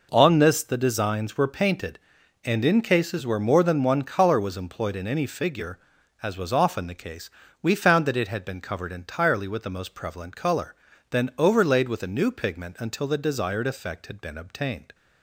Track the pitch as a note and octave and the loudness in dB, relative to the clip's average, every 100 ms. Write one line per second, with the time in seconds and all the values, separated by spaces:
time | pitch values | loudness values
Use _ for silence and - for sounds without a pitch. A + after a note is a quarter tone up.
0 | _ A2+ D3+ D#3+ D3+ D3+ - B2+ B2+ A2+ | _ 6 8 8 6 4 -4 0 0 0
1 | G#2+ G#2+ G#2+ - C#3 - G3 F#3 E2+ - | 0 0 -4 -2 -2 0 0 0 -6 -12
2 | _ _ _ _ - A2+ C3 A3 A3 F3 | _ _ _ _ -4 0 4 2 4 0
3 | E3+ E3+ C3 G#2+ G#2+ D#3 F3 D#3 B2+ C#3 | 2 -6 -2 -2 4 4 4 2 2 0
4 | C3+ - F#3 C3+ G2+ F#2+ F2 - A2 F#2+ | 0 2 4 4 0 -6 -10 -4 -4 -4
5 | F#2+ D3 B2+ - F3+ B2 - G2 _ _ | -4 -4 -4 -4 -6 -4 -12 -12 _ _
6 | _ _ A2 F#2 F2+ C3 F3+ - F2 F2 | _ _ -8 -6 -2 2 2 0 -8 -10
7 | F2 E2 - _ - _ D#3+ G3+ F3+ E3 | -14 -14 -16 _ -20 _ -2 2 4 4
8 | D3 B2 A2+ A2 F#2 F#2 - F#2+ F2 F2+ | 4 -2 -4 -6 -8 -12 -8 -8 -8 -10
9 | F2+ - E3+ A2 G2 A2 G2+ F#2 F#2 - | -10 0 0 0 -4 -6 -6 -8 -10 -10
10 | F2 F2 E2+ - F3 D#3+ D#2 _ _ _ | -12 -10 -14 -4 -2 -2 -4 _ _ _
11 | _ B2 B2+ - E3 A3+ F3 B2+ B2+ A2+ | _ -2 -2 2 4 4 4 4 2 -4
12 | F#2 G#2+ A3+ - G#2 E2+ F2 - A2+ - | -4 -2 -2 -2 -6 -4 -12 -8 -10 -6
13 | C#3 D3+ D3+ C3 F#2 G2+ B2+ - F2+ D#2+ | -4 -2 -2 -2 -2 -2 -4 -6 -10 -10
14 | - G2+ E2 D2+ F2 - C#3 E2+ - - | -14 -14 -12 -12 -16 -8 -8 -8 -14 -20
15 | _ _ | _ _